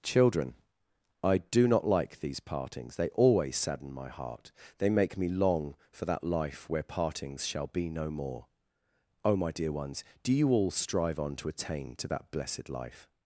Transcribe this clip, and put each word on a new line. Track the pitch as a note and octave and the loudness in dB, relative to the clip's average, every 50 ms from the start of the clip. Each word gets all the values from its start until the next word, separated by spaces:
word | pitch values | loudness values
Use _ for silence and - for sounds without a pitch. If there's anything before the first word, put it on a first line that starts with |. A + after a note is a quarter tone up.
| - | -10
"Children, | - - C3 B2+ B2 F2+ E2 C2+ B1+ B1 _ _ _ _ _ _ _ _ _ _ _ _ _ - | 2 4 6 6 6 6 2 -2 -2 -8 _ _ _ _ _ _ _ _ _ _ _ _ _ 2
I | F#2+ F#2+ | 4 4
do | F#2 E2 _ - A#2+ A#2+ | 4 2 _ 4 4 6
not | A#2+ A#2 - - | 6 4 4 4
like | G#2 G2 F2 D2+ - - - | 4 2 2 2 -2 -6 -8
these | - C#2+ C2+ - | -6 -6 -6 -8
partings. | _ - D#2+ C#2 C2 C2 - D#2 A#1+ A#1+ - | _ -6 -6 -6 -6 -6 -10 -10 -12 -10 -4
They | - E2+ - | -4 -4 -2
always | - - B2 C3 A#2 F#2 D2+ C2+ C2 | 4 6 6 6 6 4 2 -2 -4
sadden | - - D#2+ C#2+ B1 C#2+ C#2 C2+ | -4 -4 -4 -6 -6 -8 -12 -10
my | C2 C2 C2 | -10 -12 -12
heart. | - - C2 A#1+ A#1 - _ - _ - - - _ _ | -10 -10 -10 -10 -10 -12 _ -20 _ -20 -20 -20 _ _
They | G2 G2+ | 2 2
make | G#2+ G#2 G2 - - | 4 4 2 2 0
me | F#2+ F#2 | -2 -2
long | F2 F#2 F#2+ G2 F#2+ F2 D#2+ D2+ C#2+ C#2 _ _ _ | 0 2 2 2 4 2 2 -2 -6 -10 _ _ _
for | _ - - | _ -6 -4
that | E2+ E2+ - - | -4 -4 -2 -2
life | E2+ F2 D#2+ D#2 D2 C#2 - - - | -2 0 0 -2 -4 -6 -12 -6 -4
where | D#2+ D#2 D2+ | -4 -4 -4
partings | - - F#2 E2+ D#2 D2+ - D#2+ C#2 C#2 C2+ - | -4 -4 -2 -2 -2 -2 -6 -10 -10 -8 -8 -8
shall | - - D2+ C#2+ | -6 -4 -4 -6
be | C#2 - F2+ F2 E2 | -4 -2 -4 -4 -2
no | D#2+ D#2+ D#2 D#2 | -4 -4 -4 -4
more. | D#2 D2 C#2 C2+ B1+ A#1 - _ _ _ _ _ _ _ _ _ _ _ _ _ _ _ - | -4 -4 -4 -6 -6 -8 -12 _ _ _ _ _ _ _ _ _ _ _ _ _ _ _ 2
Oh, | G#2 G#2 | 2 2
my | F#2+ F2 E2 | 4 2 -2
dear | D#2+ - D#2+ D#2 | 0 -2 -2 -2
ones, | D2 D2 C#2+ C#2 C#2 - - - - _ _ | -2 -2 -6 -6 -8 -12 -14 -16 -20 _ _
do | B2+ C3 | 0 2
you | C#3+ D3+ C3+ | 4 4 4
all | B2 A2 G2 F2+ | 4 4 4 2
strive | - - - - - F#2 E2 E2+ D#2+ D#2 | 0 -4 -4 0 0 0 0 0 0 -2
on | D2 D2 C#2+ | -4 -4 -6
to | C2+ - | -6 -6
attain | D#2 - - - - E2 D2 C2+ B1+ A#1+ | -8 -6 -6 -6 -6 -6 -6 -6 -10 -10
to | - - | -10 -6
that | - D2 - - _ | -6 -6 -6 -6 _
blessed | - D2+ C#2 - - - - - | -6 -6 -6 -6 -8 -10 -10 -8
life! | C2+ B1+ B1 A#1+ - - - _ _ _ _ | -8 -8 -8 -10 -14 -18 -20 _ _ _ _